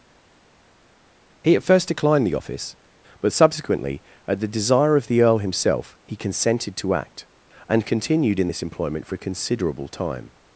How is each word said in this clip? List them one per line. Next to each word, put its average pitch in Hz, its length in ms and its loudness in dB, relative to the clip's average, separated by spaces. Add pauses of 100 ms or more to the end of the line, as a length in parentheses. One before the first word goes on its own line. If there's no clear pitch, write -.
(1400)
He 160 120 6
at - 80 0
first 185 240 4
declined 147 400 2
the 73 80 0
office; - 420 -8 (460)
but 104 100 2
subsequently, 101 680 0 (240)
at 98 140 -2
the 107 80 -2
desire 123 460 2
of 135 120 0
the 117 160 4
Earl 113 160 6
himself, 92 680 -2
he 113 100 -12
consented 104 640 -4
to 95 160 -2
act, - 320 -6 (420)
and 110 200 0
continued 117 520 0
in 90 100 0
this 85 160 -6
employment 80 440 -6
for - 80 -8
a 92 140 -8
considerable 90 600 -4
time. 65 440 -8 (240)